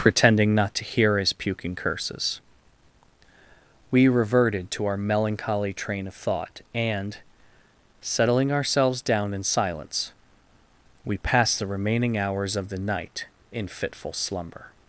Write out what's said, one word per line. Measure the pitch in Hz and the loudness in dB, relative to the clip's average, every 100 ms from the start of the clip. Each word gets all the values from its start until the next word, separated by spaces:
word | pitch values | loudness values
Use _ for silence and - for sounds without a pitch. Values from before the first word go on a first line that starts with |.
Pretending | 113 - 120 107 107 | 4 6 6 6 4
not | 107 101 | 4 2
to | - | -2
hear | - - 107 104 | -4 2 2 2
his | 95 | -2
puking | - 101 95 - | -2 -4 -4 -6
curses, | 90 - 80 - - - - _ _ _ _ _ _ _ _ _ _ - - _ _ _ | -4 -4 -4 -8 -6 -6 -8 _ _ _ _ _ _ _ _ _ _ -20 -20 _ _ _
we | 127 131 | 6 6
reverted | 123 107 123 117 101 92 | 6 4 4 4 0 -6
to | - | -4
our | 104 | -2
melancholy | 98 104 107 110 107 - 104 101 | -2 0 2 0 -2 -2 -2 -2
train | 95 - 98 95 | -6 -6 -6 -8
of | |
thought | - - 87 87 - - | -6 -4 -4 -4 -14 -8
and, | 120 113 104 101 - - _ - _ _ _ _ _ | -4 -2 -2 -6 -10 -20 _ -20 _ _ _ _ _
settling | - - 117 123 139 | -6 0 2 4 2
ourselves | 143 139 143 131 127 | 0 0 2 2 0
down | - 107 104 | 0 0 0
in | 98 | -4
silence, | 98 - 98 80 69 - - _ _ _ _ _ _ _ _ _ | -2 0 0 -4 -8 -8 -8 _ _ _ _ _ _ _ _ _
we | - 101 | -6 -4
passed | - 123 113 - | 2 2 2 -2
the | |
remaining | 98 98 104 117 120 110 | -4 -2 0 2 0 0
hours | 98 98 98 | -2 -2 -2
of | 101 98 | -4 -4
the | 95 | -6
night | 98 95 85 - - _ _ | -4 -4 -6 -14 -14 _ _
in | 117 95 | -8 -8
fitful | - - - - | -6 -8 -6 -10
slumber. | - - 92 85 - - _ | -8 -6 -6 -8 -14 -20 _